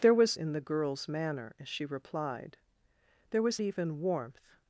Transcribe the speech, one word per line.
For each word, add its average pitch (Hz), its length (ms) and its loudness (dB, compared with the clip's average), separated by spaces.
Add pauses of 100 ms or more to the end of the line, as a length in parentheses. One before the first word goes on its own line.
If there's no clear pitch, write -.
There 233 140 8
was 226 240 4
in 160 180 -4
the 151 80 -2
girl's 147 480 -4
manner 151 500 -4
as 143 120 -14
she - 160 -6
replied. 143 720 -6 (720)
There 220 100 0
was 226 220 0
even 175 380 -2
warmth. 156 560 -4 (140)